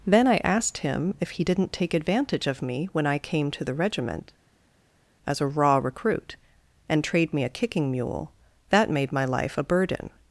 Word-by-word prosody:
Then 215 +6 +7
I 240 - +6
asked 225 +1 +2
him 160 +7 -2
if 175 - -3
he 175 - -2
didn't 185 +1 0
take 180 -3 -2
advantage 180 - 0
of 135 -1 -2
me 135 +7 -4
when 160 -4 0
I 145 0 +1
came 145 -1 -2
to - - -6
the 130 - -4
regiment, 165 - -3 0.9
as 140 0 -2
a 145 - +2
raw 140 -1 +4
recruit, 130 -1 -2 0.5
and 155 -1 +2
trade 165 -2 +2
me 145 -4 0
a - - -1
kicking 165 - -2
mule, 125 -2 -5 0.4
that 210 +3 +6
made 140 -3 0
my 135 -1 +1
life 130 -1 -2
a 150 - +1
burden. 180 +5 0
155 Hz, 190 wpm, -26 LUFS, 140-185 Hz, 0.9 s, Then